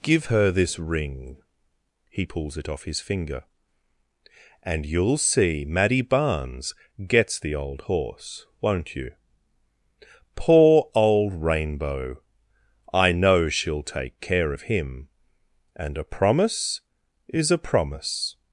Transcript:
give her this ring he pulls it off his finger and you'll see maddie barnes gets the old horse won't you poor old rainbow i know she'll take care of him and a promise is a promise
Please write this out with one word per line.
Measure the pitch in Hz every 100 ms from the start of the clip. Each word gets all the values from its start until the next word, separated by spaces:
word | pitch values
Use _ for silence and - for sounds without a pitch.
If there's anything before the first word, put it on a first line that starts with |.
give | - 160
her | - 110 101
this | 90 87 -
ring | 80 80 73 67 64 67 _ _ _ _ _ _ _
he | -
pulls | 90 85 76 76
it | 73
off | 73
his | - 76
finger | - 98 80 65 _ _ _ _ _ _ _ _ _ _ - _
and | - 80 73
you'll | 82 98 156
see | - - 90 76 71
maddie | 87 104 127
barnes | 123 131 147 82 64 64 - - _ -
gets | 95 117 107 -
the | 78
old | 73 69 69
horse | - 90 62 - - - - _
won't | 107 92 80
you | 67 64 _ _ _ _ _ _ _ _ _ - - _
poor | - - 165 156 156 -
old | 113 110 104 104
rainbow | 90 80 80 78 71 73 69 64 62 _ _ _ _ _ _ -
i | 92 92
know | 87 95 92 80
she'll | - - 76
take | - 71 64 _
care | - 90 78
of | 69 -
him | 104 69 65 65 _ _ _ _ _ _ -
and | 78 71
a |
promise | 73 - 98 143 220 - - - _ _ _ _ -
is | 160 156
a | 175
promise | - 113 73 69 - - - - _